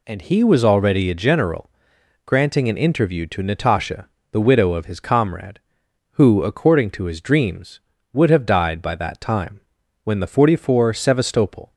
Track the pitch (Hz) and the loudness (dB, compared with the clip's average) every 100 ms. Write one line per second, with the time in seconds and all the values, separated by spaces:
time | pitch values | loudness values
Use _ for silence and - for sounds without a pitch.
0 | - 104 - 196 233 147 113 101 101 98 | -12 -14 -2 0 4 4 4 4 2 0
1 | 92 85 113 165 92 80 - _ _ _ | -2 -2 0 0 -2 -6 -12 _ _ _
2 | _ _ - 131 147 147 123 107 156 160 | _ _ -2 0 0 0 -2 -2 -2 0
3 | 98 87 82 - 95 101 127 98 - - | -2 -2 -6 -6 -6 -2 0 0 -2 -12
4 | - _ _ 107 110 131 92 85 82 90 | -14 _ _ 0 4 4 2 0 -6 -14
5 | - 120 104 87 95 110 _ _ _ _ | -2 0 0 -6 -14 -20 _ _ _ _
6 | _ - 135 101 90 - 160 160 107 - | _ 2 4 4 0 0 2 2 0 -6
7 | 90 82 - 151 110 87 90 - _ _ | -8 -8 -2 0 0 -6 -18 -20 _ _
8 | _ 127 160 160 113 95 85 80 87 85 | _ 0 2 2 2 0 0 -4 -8 -6
9 | 82 - - 107 87 101 _ _ _ _ | -8 -8 -4 -4 -4 -12 _ _ _ _
10 | - 104 90 - 151 165 - 123 117 110 | -6 -4 -2 2 2 2 0 0 0 0
11 | - 127 123 123 101 - - | 0 0 0 -2 -2 -6 -20